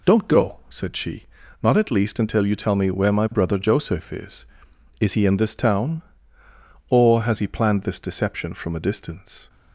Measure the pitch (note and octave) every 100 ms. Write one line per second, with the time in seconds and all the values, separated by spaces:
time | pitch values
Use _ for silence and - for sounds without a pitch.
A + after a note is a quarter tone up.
0 | - G#3+ - C3 A2 - - - F#2 -
1 | - D#2 - - - - A2 G3 G#3+ A2
2 | G2+ - A2 A2 G2+ G2+ A2 G2+ F#2+ F#2
3 | G2+ G#2 A2 - F2+ G2+ A2 B2+ - E2+
4 | - F2 - - - - - _ - -
5 | G#2 A2+ G2+ F#2+ A2 - A#2 G2+ C3 D#3+
6 | - _ _ _ - - - - _ B2
7 | A#2+ A#2 A2+ A2 G2+ - A2 G2+ F#2+ -
8 | - - G2+ - E2 - E2+ E2 F2 G#2
9 | - E2 - - - _ _